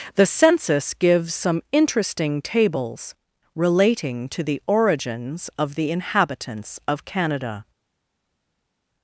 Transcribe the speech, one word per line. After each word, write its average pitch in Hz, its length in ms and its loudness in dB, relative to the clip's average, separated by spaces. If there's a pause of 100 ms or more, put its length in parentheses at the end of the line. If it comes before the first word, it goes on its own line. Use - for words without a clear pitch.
(140)
The 196 100 8
census 311 680 2
gives 175 380 2
some 165 280 -2 (100)
interesting 185 720 0
tables 143 720 -2 (420)
relating 175 760 0
to - 140 -6
the 143 220 -4
origins 151 840 -2 (100)
of 143 160 -4
the 156 160 -2
inhabitants 151 960 -4
of 147 180 -4
Canada. 135 600 -4 (1400)